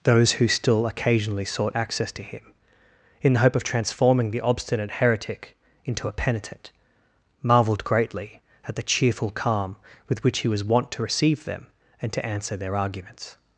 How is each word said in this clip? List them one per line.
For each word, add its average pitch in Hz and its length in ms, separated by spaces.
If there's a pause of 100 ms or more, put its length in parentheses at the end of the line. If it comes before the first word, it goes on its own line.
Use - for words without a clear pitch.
Those 117 300
who 120 140
still 113 400
occasionally 107 580
sought 107 320
access 117 380
to 104 100
him, - 200 (760)
in 135 120
the 117 80
hope 127 160
of - 80
transforming 123 680
the 117 100
obstinate 113 520
heretic - 640 (280)
into 117 220
a 104 60
penitent, - 580 (720)
marvelled 117 400
greatly 110 580 (280)
at 110 80
the 117 60
cheerful 113 480
calm 101 440 (340)
with - 140
which - 180
he 120 80
was 104 140
wont 113 300
to 117 100
receive 151 400
them 95 240 (340)
and 117 120
to - 120
answer 107 300
their 95 220
arguments. 98 600 (180)